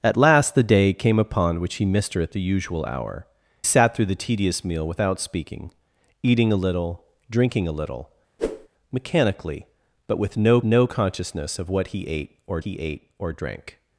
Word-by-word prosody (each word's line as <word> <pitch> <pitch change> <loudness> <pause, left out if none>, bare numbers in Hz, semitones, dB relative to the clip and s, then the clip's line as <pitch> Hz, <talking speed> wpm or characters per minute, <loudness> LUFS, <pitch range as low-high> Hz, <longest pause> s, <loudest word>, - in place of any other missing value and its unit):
At 110 -1 +3
last 145 +1 +7
the 130 - +6
day 100 -3 +5
came 110 +1 +2
upon 85 -6 0
which 90 - -4
he - - -1
missed 100 +1 0
her 90 - 0
at 80 - -6
the 100 - -4
usual 90 -4 -2
hour. 65 -1 -8 0.4
Sat 115 0 +6
through 110 -3 +1
the 95 - -1
tedious 100 -4 -2
meal 80 -3 -4
without 95 +2 -1
speaking; - - -7 0.5
eating 120 -3 +4
a 105 - +3
little, 90 -2 -3 0.2
drinking 115 -6 +1
a 75 - -6
little, 75 -1 -8 0.8
mechanically, - - -1 0.4
but - - -1
with 105 -1 -3
no 115 +2 +6
no 120 +2 +5
consciousness 90 -8 -4
of 90 -2 -7
what 95 0 -1
he 95 -2 -8
ate 75 -3 -7
or 85 - -4
he 95 +2 -9
ate 75 -3 -8
or - - -6
drank. - - -10
95 Hz, 180 wpm, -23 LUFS, 85-110 Hz, 0.8 s, last